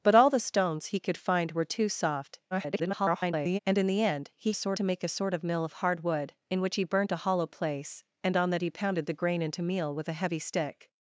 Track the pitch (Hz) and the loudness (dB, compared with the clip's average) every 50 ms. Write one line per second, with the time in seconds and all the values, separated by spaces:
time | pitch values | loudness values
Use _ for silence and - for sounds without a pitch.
0 | _ 208 208 226 254 285 277 247 - - - 202 190 175 156 156 - - - 190 | _ 8 10 10 8 8 6 2 -2 0 0 0 2 2 0 -4 -4 -4 -4 -2
1 | - - 170 - - - 180 175 170 160 156 165 165 - - - 220 208 - - | -2 -2 -4 -2 -2 0 0 2 0 0 -2 -2 -2 -2 0 -2 0 -2 0 -2
2 | - 156 147 139 139 - - _ _ _ 185 190 - 147 - 151 160 180 196 - | -2 -2 -2 -2 -6 -10 -20 _ _ _ -4 -4 -2 -4 -2 -2 -2 -2 0 0
3 | 196 185 170 - 180 175 165 156 143 175 185 202 _ 196 196 196 190 190 190 208 | 0 0 2 0 0 0 0 0 0 0 -2 0 _ 0 2 2 2 2 2 2
4 | 226 202 151 143 143 - _ _ - 220 208 - - 196 196 190 202 185 185 - | 2 0 0 -2 -6 -10 _ _ -4 -2 -2 -2 -2 -4 -2 0 0 -2 -2 -2
5 | - 165 - - 196 196 185 160 170 170 170 165 165 156 - - - 180 180 165 | -4 -6 -4 -2 -2 -2 -2 -2 -2 -2 -2 -2 -2 -4 -4 -2 -2 -2 -2 0
6 | 160 170 160 147 147 - _ _ _ _ 185 185 185 185 - - 190 - - 196 | -2 -2 -2 -2 -4 -6 _ _ _ _ -2 -2 -2 -2 0 -2 -2 0 0 0
7 | 202 196 185 165 - 190 190 180 165 156 - - 180 156 147 139 147 - - - | 0 0 -4 -4 -2 0 0 0 0 -4 -4 -4 -4 -4 -2 -4 -8 -12 -14 -16
8 | _ _ _ _ - 185 180 180 180 180 180 170 180 170 _ - 208 196 190 175 | _ _ _ _ -2 0 2 2 2 2 0 0 -2 -4 _ -2 -2 0 0 0
9 | 147 170 160 - 180 175 175 170 165 156 - - 175 175 185 185 160 147 143 151 | -2 -2 -4 -2 0 0 0 0 -2 -2 -2 -2 -2 -2 0 -2 -2 -2 -4 -4
10 | 156 - 160 160 190 170 170 160 - - - 180 156 139 - _ - _ _ _ | -4 -6 -4 -4 -2 -2 -2 -4 -6 -4 -4 -2 -2 -2 -6 _ -20 _ _ _
11 | _ | _